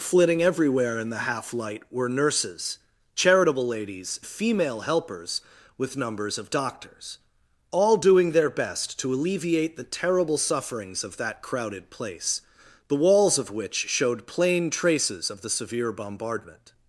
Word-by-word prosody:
Flitting 170 Hz, -2 st, +4 dB
everywhere 135 Hz, -10 st, +2 dB
in 115 Hz, 0 st, -5 dB
the 115 Hz, +2 st, -3 dB
half 120 Hz, -1 st, -5 dB
light 110 Hz, -2 st, -6 dB
were 125 Hz, 0 st, -2 dB
nurses, 130 Hz, -, 0 dB, 0.4 s
charitable 180 Hz, -8 st, +5 dB
ladies, 100 Hz, -6 st, -6 dB
female 200 Hz, -, -1 dB
helpers, 155 Hz, -, -2 dB, 0.4 s
with 130 Hz, +1 st, -5 dB
numbers 110 Hz, -6 st, -4 dB
of -, -, -12 dB
doctors, -, -, -5 dB, 0.5 s
all 220 Hz, +2 st, +5 dB
doing 185 Hz, -4 st, +6 dB
their 160 Hz, -2 st, +5 dB
best -, -, -4 dB
to 130 Hz, -1 st, -2 dB
alleviate 165 Hz, +1 st, -1 dB
the -, -, -10 dB
terrible 175 Hz, -4 st, 0 dB
sufferings 100 Hz, -7 st, -2 dB
of -, -, -12 dB
that -, -, -6 dB
crowded -, -, -6 dB
place, -, -, -3 dB, 0.5 s
the 145 Hz, -, +2 dB
walls 190 Hz, +1 st, +6 dB
of 110 Hz, -7 st, -5 dB
which 110 Hz, +2 st, -7 dB
showed 120 Hz, -4 st, 0 dB
plain 175 Hz, -1 st, +1 dB
traces 155 Hz, -2 st, +1 dB
of -, -, -13 dB
the -, -, -6 dB
severe 120 Hz, 0 st, -2 dB
bombardment. 110 Hz, +1 st, -9 dB
135 Hz, 140 wpm, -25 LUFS, 115-170 Hz, 0.5 s, doing